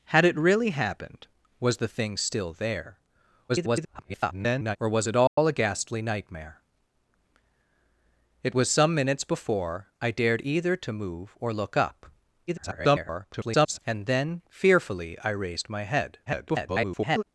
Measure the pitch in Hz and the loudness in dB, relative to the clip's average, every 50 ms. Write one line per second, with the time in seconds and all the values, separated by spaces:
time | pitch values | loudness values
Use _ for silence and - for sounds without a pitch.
0 | _ - - 156 170 175 - 151 156 175 196 220 240 220 156 135 110 101 - _ | _ 4 4 6 6 6 4 4 4 4 4 4 2 -2 -2 -2 -4 -4 -4 _
1 | - - - - - _ _ _ _ _ _ _ 120 123 117 - 120 107 - - | -12 -18 -18 -20 -20 _ _ _ _ _ _ _ 0 0 0 0 -4 -4 -4 -4
2 | 113 107 101 - - - - 113 95 85 80 - 110 113 107 87 - - - _ | -4 -4 -4 -4 -6 -4 -4 -4 -4 -6 -6 -4 -4 -4 -4 -6 -8 -12 -18 _
3 | _ _ _ _ _ _ _ _ _ - 127 180 170 110 117 - 160 _ _ - | _ _ _ _ _ _ _ _ _ -2 -2 0 2 2 0 0 0 _ _ -18
4 | - - 98 - - 92 95 95 101 120 123 135 107 113 101 _ 117 110 107 110 | -12 -12 -4 -4 -2 -4 -2 0 0 2 2 2 0 -2 -2 _ 0 2 2 2
5 | 104 110 104 120 123 131 _ - 156 160 143 - 113 104 98 - - - 120 113 | 0 2 2 4 2 4 _ 2 2 2 2 2 0 0 0 -4 -6 -6 -6 -4
6 | 110 113 107 104 - _ 92 82 78 73 - _ _ _ _ _ _ _ _ _ | -2 -2 -4 -4 -6 _ -12 -14 -14 -14 -18 _ _ _ _ _ _ _ _ _
7 | _ _ _ _ _ _ _ _ _ _ _ _ _ _ _ _ _ _ _ _ | _ _ _ _ _ _ _ _ _ _ _ _ _ _ _ _ _ _ _ _
8 | _ _ _ _ _ _ _ _ - 127 123 127 123 - - 151 151 160 170 151 | _ _ _ _ _ _ _ _ -4 0 2 2 2 4 4 4 4 4 4 2
9 | 131 135 139 - - - 165 - - - 110 98 90 82 85 95 104 _ _ _ | 2 0 0 -2 -2 -4 -4 -4 -2 -2 -2 0 -2 -4 -6 -8 -10 _ _ _
10 | 117 120 110 - 117 117 117 113 - 139 147 170 170 175 185 180 - - 110 107 | -4 -2 0 2 2 2 2 2 -2 -2 -2 0 0 0 -2 -2 -4 -8 -6 -6
11 | 104 92 85 85 95 - _ _ 120 117 110 104 101 - - 147 120 - - _ | -6 -6 -6 -8 -10 -14 _ _ -4 -4 -2 -2 -4 0 2 0 0 0 -2 _
12 | - - _ _ _ _ _ _ _ - 170 170 - - - - - 143 143 - | -20 -20 _ _ _ _ _ _ _ -8 -8 -6 -6 -12 -10 0 2 2 4 2
13 | 78 - 82 87 101 _ - - 107 113 113 120 151 - - - _ - 113 107 | 0 -6 -8 -8 -8 _ -10 -6 -4 2 4 4 4 4 0 -6 _ -4 -4 -4
14 | 101 131 131 131 139 160 175 170 _ _ _ - - 190 185 175 - - 101 87 | -2 0 0 0 0 -2 -6 -8 _ _ _ 2 6 6 6 6 4 0 -6 -6
15 | 85 82 82 - - 110 104 101 98 87 85 82 - - 107 104 104 98 135 139 | -6 -8 -10 -4 -4 -4 -2 -2 -4 -4 -6 -8 -8 -6 -6 -6 -4 -2 -2 -2
16 | 95 - - _ _ - - 69 - - 156 139 - - 92 104 107 98 87 - | -2 -4 -10 _ _ -6 -6 -6 -4 -4 -4 -4 -2 -2 -2 -2 -2 -2 -2 -4
17 | 104 117 156 214 208 _ | -2 0 0 -2 0 _